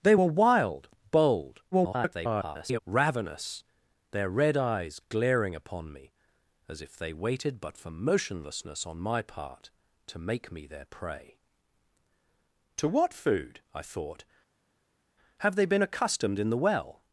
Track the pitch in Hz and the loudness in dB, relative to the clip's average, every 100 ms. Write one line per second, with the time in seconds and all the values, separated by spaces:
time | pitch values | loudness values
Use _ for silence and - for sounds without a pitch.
0 | - 214 180 156 226 240 107 69 - _ | 8 8 6 6 6 6 2 -2 -12 _
1 | _ 156 151 101 67 - _ 185 175 131 | _ 6 6 4 -2 -16 _ 2 2 0
2 | 113 - 92 107 85 71 - 117 - 113 | -2 -2 -2 -2 -2 -8 -4 -4 0 2
3 | 147 123 92 76 - - _ _ _ _ | 2 0 -6 -8 -10 -12 _ _ _ _
4 | _ 104 98 104 151 143 123 104 82 - | _ -4 -2 2 2 2 0 -2 -4 -12
5 | _ 110 123 127 101 80 - 87 80 69 | _ 0 2 2 0 -6 -10 -10 -10 -14
6 | 67 _ _ _ _ _ - 76 78 - | -20 _ _ _ _ _ -14 -14 -14 -10
7 | 82 80 107 131 147 120 78 - 85 80 | -8 -4 -4 -2 -4 -6 -12 -12 -14 -6
8 | 123 196 - 90 69 - 76 73 87 82 | 0 0 -2 -8 -8 -12 -12 -12 -10 -6
9 | 101 117 - - 71 62 - _ _ _ | -2 -2 -4 -12 -12 -14 -20 _ _ _
10 | - 82 85 117 - 82 73 73 71 - | -16 -10 -6 -6 -6 -16 -14 -16 -16 -10
11 | 87 73 - _ _ _ _ _ _ _ | -10 -10 -14 _ _ _ _ _ _ _
12 | _ _ _ _ _ _ _ - 151 247 | _ _ _ _ _ _ _ -4 0 2
13 | 349 - 151 98 85 - _ 76 - - | 0 0 0 0 -2 -16 _ -14 -10 -8
14 | 76 87 - _ _ _ _ _ _ _ | -8 -12 -20 _ _ _ _ _ _ _
15 | _ _ _ _ 208 190 190 196 196 - | _ _ _ _ 0 2 2 4 2 0
16 | 233 - 104 101 107 120 185 165 67 - | -2 0 0 0 0 2 2 0 -4 -16
17 | _ | _